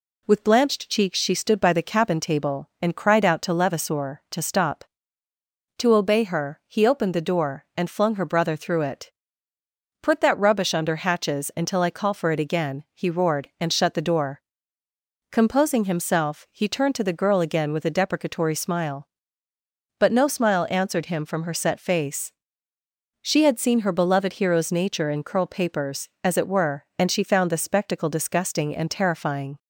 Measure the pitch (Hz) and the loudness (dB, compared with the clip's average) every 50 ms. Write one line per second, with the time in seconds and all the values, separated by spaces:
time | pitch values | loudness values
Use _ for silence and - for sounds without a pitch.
0 | _ _ _ _ _ - 208 - _ 214 214 240 285 269 - - - _ - - | _ _ _ _ _ 2 2 2 _ 4 4 4 4 2 -2 -8 -8 _ -2 0
1 | 202 185 - - - - 185 - - - 220 196 - 180 170 170 160 - - 220 | 0 0 0 -4 -2 -2 -2 -2 2 0 2 4 4 4 2 2 -2 0 0 0
2 | 226 - 170 160 - - 156 147 147 143 139 139 147 _ _ _ - 170 165 - | 2 2 0 -2 0 0 -2 0 0 -2 -4 -4 -8 _ _ _ -4 -4 -4 0
3 | - 208 214 220 202 185 165 - - - 170 170 180 190 170 151 - - 160 147 | 2 2 4 4 4 2 2 0 -2 -2 0 0 0 0 0 -4 -4 -4 -4 -4
4 | 139 135 147 - _ _ - 175 156 - - 202 175 147 - _ - _ _ _ | -4 -6 -8 -12 _ _ -8 -8 -8 -2 0 0 0 0 -2 _ -14 _ _ _
5 | _ _ _ _ _ _ _ _ _ _ _ _ _ _ _ - - 240 220 208 | _ _ _ _ _ _ _ _ _ _ _ _ _ _ _ 0 4 4 4 4
6 | 196 196 208 226 233 180 180 156 143 139 147 _ _ _ - 220 208 233 277 - | 4 2 2 2 2 0 -2 -4 -4 -4 -8 _ _ _ 0 2 4 4 4 2
7 | 220 190 170 175 160 185 180 175 156 139 135 139 _ _ _ - 175 170 - - | 0 -2 -2 -2 -2 0 0 0 0 -2 -4 -8 _ _ _ -6 -6 -4 0 0
8 | 208 220 220 196 180 151 - 170 170 170 156 151 - - 175 165 151 139 - _ | 0 0 0 -2 -4 0 0 0 0 0 -4 -6 -4 -2 -2 0 0 -2 -4 _
9 | - - _ _ _ _ _ _ _ _ _ _ _ _ _ _ _ _ _ _ | -16 -20 _ _ _ _ _ _ _ _ _ _ _ _ _ _ _ _ _ _
10 | - - 311 311 - 285 220 - 202 202 220 202 185 - - 160 160 165 160 160 | 0 0 2 4 4 2 2 4 4 2 4 2 0 -2 0 0 0 -2 -4 -2
11 | - 190 175 175 - - 143 139 143 - _ 165 170 - - 185 175 175 - - | 0 -2 -2 0 -2 -4 -4 -4 -4 -6 _ -4 -4 -2 0 0 0 0 -2 -2
12 | - 202 208 - - 165 156 151 156 143 180 170 156 139 135 143 - _ _ _ | -4 -4 -4 -2 -2 -2 0 0 -2 -2 -2 -2 -2 -2 -6 -8 -12 _ _ _
13 | - 180 160 175 180 170 151 143 139 _ _ _ 175 165 - - 190 170 _ 170 | -4 -2 0 2 2 2 0 0 -4 _ _ _ -4 -2 0 0 0 0 _ -2
14 | 156 175 170 160 147 135 139 _ _ _ _ _ _ _ _ _ _ _ _ _ | -2 0 0 0 0 -4 -6 _ _ _ _ _ _ _ _ _ _ _ _ _
15 | _ _ _ _ _ _ - 240 226 220 - 269 302 302 - 233 208 190 180 175 | _ _ _ _ _ _ 2 2 2 4 4 2 2 2 2 0 0 0 -2 -2
16 | - - 190 170 156 147 151 - - _ _ - 208 202 - - 269 277 262 - | 0 0 0 0 0 -2 -6 -10 -18 _ _ -4 -4 -4 0 0 0 0 0 0
17 | 214 185 170 - 190 202 202 185 170 156 - 160 151 147 151 156 - 165 151 185 | -2 -2 -2 0 2 2 2 2 2 0 0 -2 -2 0 -2 -2 -2 -2 0 0
18 | 190 - 175 170 - 160 - - 165 160 156 - - - 175 175 165 147 139 139 | 0 0 -2 -6 -6 -8 -4 -2 -2 -2 -2 -4 -4 -4 -4 -2 -4 -4 -6 -10
19 | 151 _ _ _ _ _ _ _ _ _ _ _ _ _ _ _ _ _ _ _ | -14 _ _ _ _ _ _ _ _ _ _ _ _ _ _ _ _ _ _ _
20 | 214 180 220 240 277 294 - - 240 214 196 175 170 - - 185 190 196 - 180 | 2 4 4 4 2 2 0 0 2 2 2 2 0 0 0 -2 -2 0 -2 -4
21 | 156 - 180 156 151 - - 160 165 170 160 - - 170 - - - - 180 165 | -2 -2 -4 -4 -4 -4 -6 -6 -6 -6 -6 -2 -2 -2 -2 -2 -2 -2 0 0
22 | 147 139 - - - - _ _ _ _ _ _ _ _ _ _ _ _ _ _ | 0 -4 -6 -8 -10 -10 _ _ _ _ _ _ _ _ _ _ _ _ _ _
23 | _ _ _ _ _ - - 294 311 294 240 - - 247 240 233 196 202 175 180 | _ _ _ _ _ 2 4 6 6 4 4 2 0 2 2 2 0 0 0 2
24 | 180 180 185 196 196 185 - - 202 180 170 165 160 - 175 170 180 196 - - | 2 4 2 2 2 -2 -2 -2 0 2 2 2 2 0 0 0 0 -2 -2 -2
25 | 160 147 147 147 147 - - 190 180 - - - 180 170 - 160 143 139 139 - | -2 -2 -2 -4 -6 -4 -2 -2 -2 -2 -2 -4 -4 -2 -2 -4 -4 -4 -6 -8
26 | - _ _ _ - 185 170 180 - - 190 196 170 147 139 143 _ _ _ - | -12 _ _ _ -2 0 0 0 -2 0 0 0 0 0 -2 -6 _ _ _ -2
27 | 180 180 - - 196 - 208 190 185 175 165 160 - - - 196 208 - 190 - | 0 0 0 -2 0 2 2 2 2 0 -2 -4 -2 0 -2 -2 0 -2 -4 -4
28 | - 156 151 160 - - - 175 185 - - 175 151 151 143 - 160 160 - - | -2 -2 -2 -4 -4 -2 -2 -2 -2 -2 -4 -4 -4 -4 -4 -4 -4 -6 -2 -2
29 | 196 180 160 - - 156 143 139 139 139 143 - _ | 0 0 0 -2 -4 -4 -4 -4 -8 -10 -12 -14 _